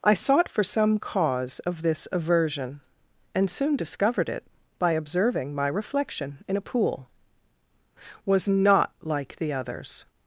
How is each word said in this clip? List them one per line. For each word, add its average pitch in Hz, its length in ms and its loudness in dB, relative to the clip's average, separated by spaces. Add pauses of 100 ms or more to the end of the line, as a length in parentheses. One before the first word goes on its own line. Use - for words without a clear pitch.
I 208 120 6
sought 285 340 2
for - 140 -2
some 214 340 2
cause 131 680 -2
of 175 160 -2
this 160 280 2
aversion, 156 720 0 (540)
and 190 160 2
soon 294 260 0
discovered 202 540 0
it - 160 -6 (320)
by 170 160 2
observing 156 640 -2
my 143 100 0
reflection 151 720 -4 (100)
in 196 80 -2
a 196 60 -4
pool. 160 480 -2 (1120)
was 196 240 2
not 196 440 4 (100)
like 147 360 -4
the 156 140 -2
others! - 540 -8 (220)